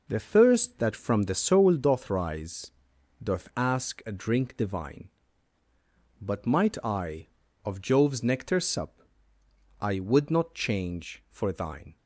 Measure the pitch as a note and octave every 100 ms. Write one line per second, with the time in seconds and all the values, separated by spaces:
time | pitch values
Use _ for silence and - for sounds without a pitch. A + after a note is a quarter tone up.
0 | _ G#2+ - G#3 B3 A#3+ - _ A#2 -
1 | - A2 F#2+ F#2+ - F#3+ G3 D#3+ C#3+ C3
2 | - F#2+ E2+ D#2 D#2+ - - _ _ _
3 | _ _ - F#2 - - B2+ B2+ - -
4 | - G2 - A#2+ B2+ - G#2 F#2+ D2 -
5 | F#2 _ _ _ _ _ _ _ _ _
6 | _ _ G2+ G2+ A#2 D3+ G#3+ - A2+ G2+
7 | F2 D#2 - _ _ _ G#2+ F#2+ F#2+ C3
8 | C#3+ B2+ A#2 C3 - F#3 - - D#2+ _
9 | _ _ _ _ _ _ _ _ G#2 G2
10 | F#2+ C#3 C#3+ E3 E3 - - G#2 F2+ F2
11 | - - _ - G2+ F2 E2+ C#2+ - -